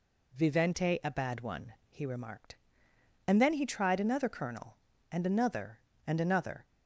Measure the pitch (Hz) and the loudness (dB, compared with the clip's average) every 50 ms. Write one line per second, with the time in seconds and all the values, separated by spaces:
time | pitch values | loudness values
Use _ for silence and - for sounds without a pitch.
0 | _ _ _ _ _ _ - 127 160 156 139 165 165 175 175 - 185 175 175 - | _ _ _ _ _ _ -2 0 2 2 4 4 2 2 2 0 0 0 0 0
1 | - 151 135 - 131 127 123 117 120 113 90 71 - 120 - _ _ _ _ - | -2 -4 -4 -2 -4 -4 -4 -6 -6 -6 -6 -6 -8 -12 -18 _ _ _ _ -8
2 | 147 131 123 123 120 113 107 - - _ - _ _ _ _ _ _ _ _ _ | -6 -6 -6 -8 -10 -12 -14 -16 -18 _ -20 _ _ _ _ _ _ _ _ _
3 | _ _ _ _ _ - 196 208 247 294 330 277 285 240 - - 202 185 185 190 | _ _ _ _ _ 4 6 6 6 6 4 0 -2 -2 -2 0 2 2 2 2
4 | 208 220 254 285 269 233 - - 147 120 117 110 - 113 - _ _ _ _ _ | 2 0 0 0 -2 -4 -4 -6 -6 -6 -6 -10 -14 -16 -20 _ _ _ _ _
5 | _ _ - 175 175 180 196 214 247 233 - 110 98 104 110 _ _ _ _ _ | _ _ -4 -2 0 2 2 2 2 2 0 -4 -8 -8 -14 _ _ _ _ _
6 | _ - 156 160 165 175 190 185 - - - - - _ _ _ _ | _ -2 -2 0 2 2 2 0 0 -4 -12 -12 -16 _ _ _ _